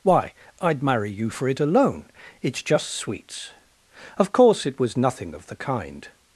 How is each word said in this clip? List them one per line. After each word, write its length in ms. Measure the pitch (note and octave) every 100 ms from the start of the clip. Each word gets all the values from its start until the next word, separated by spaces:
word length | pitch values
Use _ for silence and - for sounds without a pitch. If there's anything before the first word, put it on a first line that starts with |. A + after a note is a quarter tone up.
Why, 300 | G3 E3 E2+ - - _
I'd 220 | F3+ C#3+
marry 300 | C#3 B2 G#2
you 180 | G2 A2+
for 180 | - C3
it 120 | C3+
alone. 500 | D3 G#3+ B3 D#2+ - - - _
It's 220 | C#3+ -
just 260 | - - -
sweets!" 600 | - - F#2+ - - - - _ _ _ - - -
Of 140 | F#3+
course 340 | - B3 G3
it 140 | C#3+ -
was 180 | B2 B2+
nothing 380 | B2+ - F2
of 120 | D2+ -
the 80 |
kind. 520 | - - B2 D2 C#2+ - _ _